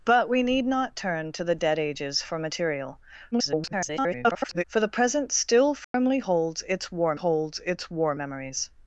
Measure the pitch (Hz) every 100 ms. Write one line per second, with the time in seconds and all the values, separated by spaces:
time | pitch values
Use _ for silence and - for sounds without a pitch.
0 | - 240 214 254 247 262 247 262 262 -
1 | 196 165 160 151 170 170 165 156 151 139
2 | 143 139 - 165 160 - 170 143 135 139
3 | - - - 233 156 156 160 196 175 -
4 | 269 123 226 - - 165 180 226 214 -
5 | 247 294 269 - - 240 285 277 - 254
6 | 254 269 190 175 165 160 - 185 - 175
7 | 165 147 175 156 156 - 175 180 - 165
8 | 156 143 143 135 135 135 - -